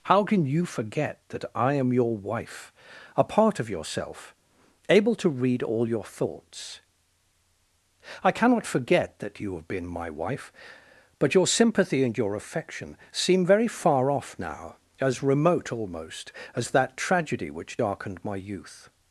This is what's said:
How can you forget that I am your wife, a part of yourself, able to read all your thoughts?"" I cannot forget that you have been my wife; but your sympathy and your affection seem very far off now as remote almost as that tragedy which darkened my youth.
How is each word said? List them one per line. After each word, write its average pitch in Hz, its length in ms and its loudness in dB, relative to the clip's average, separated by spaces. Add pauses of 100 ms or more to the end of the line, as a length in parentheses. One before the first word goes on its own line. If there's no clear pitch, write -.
How 196 200 4
can 185 220 4
you 151 200 2
forget - 640 -6
that - 240 -8
I 123 200 2
am 131 200 2
your 117 240 2
wife, 101 560 -8 (420)
a - 80 4
part - 360 2
of 113 100 -6
yourself, - 640 -8 (560)
able 208 260 6
to - 140 0
read 127 320 0
all 113 280 0
your 113 180 -4
thoughts?"" - 760 -8 (1400)
I 185 80 8
cannot 233 340 4
forget 139 540 0
that 107 220 -10
you 95 140 -6
have 80 120 -14
been 90 180 -6
my 85 240 -6
wife; 85 440 -6 (680)
but 147 140 2
your 180 120 6
sympathy 190 580 2
and 117 140 0
your 101 160 -2
affection - 600 -10 (160)
seem 185 340 2
very 208 220 6
far 139 420 4
off 135 300 -4
now 82 380 -10 (240)
as 135 200 0
remote 143 480 2
almost 87 640 -8 (240)
as 123 160 -4
that 131 240 2
tragedy 135 540 -2
which 80 280 -10
darkened 101 480 -4
my 104 120 -6
youth. 95 560 -12 (200)